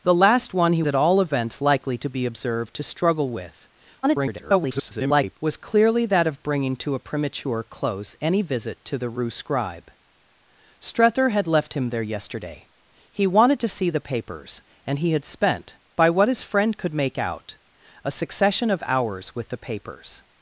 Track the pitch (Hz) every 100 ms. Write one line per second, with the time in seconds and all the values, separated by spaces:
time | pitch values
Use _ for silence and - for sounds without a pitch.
0 | 180 175 196 247 - 185 170 165 151 135
1 | 156 196 180 135 117 - 143 139 - 123
2 | 143 127 123 117 123 117 117 - 143 -
3 | 170 160 135 113 90 - _ _ - _
4 | 269 294 180 95 - 190 160 139 - 113
5 | 139 147 131 _ 160 - - 208 220 233
6 | 226 185 165 139 - 143 131 131 - 131
7 | - 147 147 - 139 113 - - 131 98
8 | 104 - 156 190 170 123 110 - - 131
9 | 123 117 120 - - 135 98 85 - _
10 | _ _ _ _ _ _ _ _ - -
11 | 233 240 262 208 175 156 - 147 123 117
12 | 107 104 - 113 90 76 _ _ _ _
13 | _ - 190 190 247 277 220 - 180 151
14 | - 123 - 80 - - _ _ - 143
15 | 165 156 - - 196 98 - - _ -
16 | 165 170 214 254 - 202 220 214 175 151
17 | 135 - 101 78 - - _ _ - -
18 | 135 - 156 - 202 - 226 185 - 131
19 | 117 92 - 120 113 123 - 107 - 67
20 | - - _ _